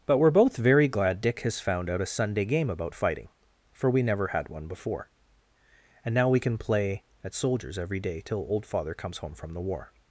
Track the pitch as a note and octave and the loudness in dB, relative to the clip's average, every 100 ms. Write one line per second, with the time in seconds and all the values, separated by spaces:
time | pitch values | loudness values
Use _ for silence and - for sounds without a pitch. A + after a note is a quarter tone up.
0 | - C3+ D#3 E3 B3+ - A#2+ C#3 C#3+ G#2+ | 2 4 6 6 4 4 6 6 4 2
1 | F#2+ F#2+ A#2 - A#2 - - F2+ F2 F2+ | 0 2 -2 0 -4 -2 -2 -2 -2 -2
2 | F#2+ - G#2 G#2 G2+ D#3 D3 D#2+ E2 - | -2 -2 0 0 0 0 0 -4 -6 -2
3 | G2+ - - _ _ _ _ - C3 B2+ | -2 -2 -10 _ _ _ _ -2 2 2
4 | A#2+ G2+ F#2+ D#2+ D2 D#2 D#2 F2+ - F#2 | 2 0 0 -2 -4 -10 -10 -8 -6 -6
5 | - _ _ _ _ _ _ _ _ _ | -8 _ _ _ _ _ _ _ _ _
6 | A#2 A#2 B2+ B2+ B2 A2+ - G#2+ G2 G2 | -2 2 4 4 2 -2 0 0 2 -4
7 | _ _ - - C3+ B2+ C2 F#2+ F2 G2 | _ _ -10 -2 0 -2 -4 -8 -6 -4
8 | F#2 D#2+ - G#2 C#2 G#2 - G2 D2+ E2 | -4 -8 -6 -6 -2 -4 -2 -4 -4 -8
9 | F#2 - D#2 E2 D#2+ E2 F#2 D#2+ - _ | -10 -8 -12 -10 -10 -6 -4 -6 -10 _
10 | _ | _